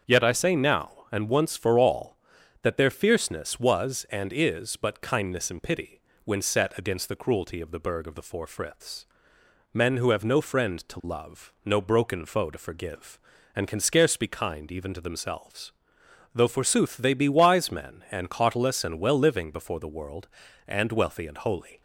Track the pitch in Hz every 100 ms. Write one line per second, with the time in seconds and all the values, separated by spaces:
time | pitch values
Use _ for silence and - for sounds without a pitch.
0 | - 123 117 123 180 170 139 101 76 -
1 | - 104 107 135 160 - 113 120 123 67
2 | - _ _ _ _ _ 113 - 135 -
3 | 202 233 - 82 - - 120 92 127 127
4 | - 104 98 131 156 82 98 - 107 -
5 | - 123 98 90 - 87 - 170 - _
6 | _ _ - 101 - 117 98 - 98 92
7 | - 101 - 107 85 87 80 82 92 85
8 | 80 76 - 87 80 - 80 - - -
9 | - _ _ _ _ _ _ 113 120 131
10 | 123 107 110 143 - 131 113 85 - -
11 | 87 80 80 78 - _ 101 104 92 113
12 | 113 90 78 110 82 - - 82 87 73
13 | - - _ _ _ - 98 107 - 160
14 | 165 - 110 - 104 78 78 90 95 90
15 | 85 82 - 80 - - - _ _ _
16 | _ - _ 117 120 - 123 240 170 -
17 | 131 131 143 143 170 180 - 80 69 95
18 | - 98 90 - 117 120 127 - 90 82
19 | 104 143 156 107 80 80 - 85 78 78
20 | 73 82 - - - _ - 101 113 110
21 | 85 - 80 - 117 92 - -